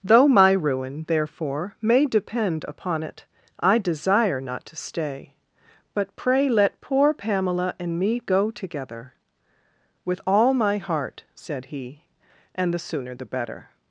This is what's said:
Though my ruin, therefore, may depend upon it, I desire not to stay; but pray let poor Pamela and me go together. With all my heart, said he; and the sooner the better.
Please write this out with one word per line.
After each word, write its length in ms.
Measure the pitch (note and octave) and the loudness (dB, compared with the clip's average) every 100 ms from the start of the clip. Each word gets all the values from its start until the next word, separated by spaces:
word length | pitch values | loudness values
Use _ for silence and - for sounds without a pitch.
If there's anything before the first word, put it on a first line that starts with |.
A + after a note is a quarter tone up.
Though 240 | F#3 A#3 C#4+ | 6 6 8
my 240 | A3+ F#3+ | 6 6
ruin, 540 | F#3+ D3+ C3 C3 C#3+ D#3+ | 4 0 -2 -4 -8 -2
therefore, 680 | D#3+ D3+ - D3+ C#3 G3 _ | 0 -2 -4 -4 -4 -6 _
may 240 | G#3+ B3 | 2 2
depend 600 | C#4+ A3 - A#3 G#3 D#3+ - | 4 0 -2 -4 -2 -2 -6
upon 360 | - F#3+ D#3 | -8 -6 -4
it, 220 | D#3+ - _ _ _ - | -6 -12 _ _ _ -2
I 180 | F3+ A3+ | 2 2
desire 640 | F3+ D#3 F#3+ G#3 G#3+ C3+ | 0 -2 2 2 2 -2
not 240 | C3 B2+ - | -4 -8 -10
to 80 | |
stay; 580 | - - - D3+ C#3 - _ _ _ _ _ _ | -16 -10 -6 -6 -8 -14 _ _ _ _ _ _
but 220 | - G3 | -6 -6
pray 340 | - B3+ C4 C#4 | -4 0 2 2
let 320 | A3 G3+ _ | 2 2 _
poor 320 | - C4+ D4 | -2 2 2
Pamela 640 | D4 G#3+ G3 F#3 F3+ F3+ - | 0 -2 0 0 0 -4 -4
and 200 | F3 E3+ | -4 -2
me 220 | G3 A#3+ | -2 -2
go 300 | - F#3+ G#3+ | 0 0 0
together. 640 | A3 F3+ D3 C3 A#2 B2+ _ _ _ _ _ _ _ _ _ | -4 -10 -8 -10 -12 -14 _ _ _ _ _ _ _ _ _
With 160 | - F3+ | -6 -4
all 280 | - G3+ B3 | 0 2 4
my 240 | C4 G#3 G3+ | 2 0 -2
heart, 460 | F3 D#3+ C3 - _ | -2 -4 -4 -10 _
said 300 | - - C#3 | -18 -8 -8
he; 380 | B2+ C#3 B2+ D3 _ _ _ _ _ | -6 -10 -10 -14 _ _ _ _ _
and 180 | - F3+ | -4 -2
the 60 | E3+ | -2
sooner 360 | - D3+ B2+ | -4 -6 -6
the 100 | B2+ | -10
better. 460 | C#3+ C3 A#2+ - - _ _ | -6 -6 -6 -10 -16 _ _